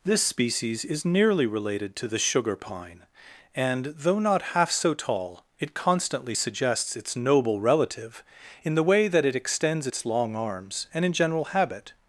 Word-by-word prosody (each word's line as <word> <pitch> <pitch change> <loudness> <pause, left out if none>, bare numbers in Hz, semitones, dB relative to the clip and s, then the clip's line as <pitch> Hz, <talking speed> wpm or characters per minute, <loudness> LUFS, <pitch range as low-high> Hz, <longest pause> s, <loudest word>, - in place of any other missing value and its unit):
This 210 +2 +3
species 115 -6 0
is 155 0 -5
nearly 190 - +4
related 105 -2 -4
to 125 - -5
the 110 -1 -3
Sugar - - +2
Pine, 90 -1 -14 0.5
and, 130 +2 -2
though 175 +6 +1
not 210 -3 +2
half 170 -1 +3
so 170 -3 +2
tall, 90 -7 -5 0.2
it 150 0 -6
constantly 180 0 0
suggests - - -1
its - - -6
noble 120 -5 +3
relative 115 -1 0 0.4
in 160 -1 -3
the 160 - +4
way 200 +5 +5
that 170 -7 +3
it 135 -1 +1
extends 155 +3 -1
its 125 - -4
long 115 -1 -1
arms 95 -4 -6
and 165 +2 0
in 180 - +1
general 160 -2 +1
habit. 195 - -2
140 Hz, 170 wpm, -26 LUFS, 110-175 Hz, 0.5 s, way